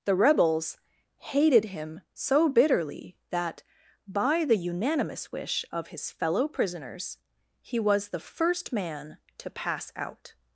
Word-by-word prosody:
The 195 - +3
Rebels 165 - +4 0.4
hated 280 -6 +4
him 160 -5 -8
so 300 +4 +3
bitterly 240 - +2
that, 175 -1 -3 0.5
by 260 - +2
the 230 -6 +5
unanimous 185 - -2
wish 480 -1 -2
of - - -5
his - - -6
fellow 270 - 0
prisoners, 180 - -4 0.4
he 235 - -3
was 205 -1 +2
the 175 - -4
first 345 - -1
man 155 -8 -5 0.2
to - - -9
pass - - -4
out. - - -9
205 Hz, 130 wpm, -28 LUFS, 175-285 Hz, 0.5 s, the